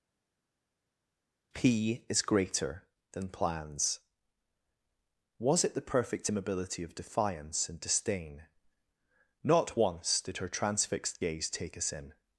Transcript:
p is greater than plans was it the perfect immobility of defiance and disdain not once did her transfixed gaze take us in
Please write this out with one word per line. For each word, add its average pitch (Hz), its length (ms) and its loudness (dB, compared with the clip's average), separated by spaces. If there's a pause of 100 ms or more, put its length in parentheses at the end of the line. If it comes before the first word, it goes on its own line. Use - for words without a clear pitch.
(1500)
p 110 540 4
is - 140 2
greater 92 640 2 (240)
than 95 160 -6
plans 78 720 -2 (1400)
was 143 260 4
it - 100 0
the 139 80 -2
perfect - 480 0
immobility 92 560 -2
of 85 100 -10
defiance 87 760 -2
and 85 120 -10
disdain 80 640 -2 (1000)
not 160 360 4
once 90 440 2
did - 180 -8
her 92 100 -4
transfixed - 720 -2
gaze 80 320 -2
take - 280 -8
us - 140 -2
in 73 220 -10 (260)